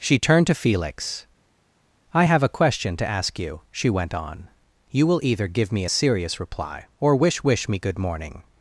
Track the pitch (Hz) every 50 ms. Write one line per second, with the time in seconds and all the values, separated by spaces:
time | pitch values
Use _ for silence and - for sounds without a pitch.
0 | - - 147 120 - - 156 170 170 - 160 - - 127 104 90 82 73 - -
1 | - - - - - _ _ _ _ _ _ _ _ _ _ _ _ _ _ _
2 | _ _ - 165 175 165 170 147 135 127 - - 170 139 - - - 101 87 -
3 | 117 - 104 95 92 - - - 90 78 78 78 _ _ - - - 127 101 92
4 | 87 85 - 85 80 76 78 82 90 - _ _ _ _ _ _ _ _ - 131
5 | 151 165 180 156 - 131 117 95 104 90 87 120 110 95 113 101 92 85 - -
6 | 147 139 120 95 85 80 - - 82 - - - 78 76 76 - - _ _ _
7 | 147 147 147 127 160 175 - - - 139 123 - - - 104 92 - 98 90 95
8 | 95 90 82 80 78 73 - - - _ _ _